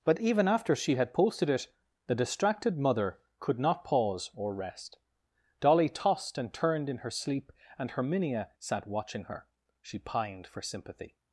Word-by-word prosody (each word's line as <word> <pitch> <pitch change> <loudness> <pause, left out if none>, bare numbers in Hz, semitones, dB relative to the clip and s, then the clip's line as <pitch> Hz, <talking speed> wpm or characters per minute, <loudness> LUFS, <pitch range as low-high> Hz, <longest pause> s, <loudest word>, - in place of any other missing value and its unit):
But 160 0 +4
even 225 -3 +4
after 225 +2 +4
she 150 -5 +2
had 125 -1 +1
posted 190 -6 +3
it 130 -3 0 0.4
the 125 - +2
distracted 200 - +1
mother 115 - +1 0.2
could 120 - -1
not 170 +5 +2
pause 100 -6 +1
or 100 0 -4
rest. 95 -2 -9 0.6
Dolly 155 +2 +7
tossed 190 0 0
and 125 -4 -4
turned 160 -3 0
in 135 - -3
her 120 0 -8
sleep, 140 +2 -3 0.3
and 130 -3 -5
Herminia 130 - -1
sat - - -4
watching 105 +1 -5
her. - - -11 0.3
She - - -10
pined 100 -5 -4
for - - -12
sympathy. - - -9
140 Hz, 165 wpm, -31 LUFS, 115-175 Hz, 0.6 s, Dolly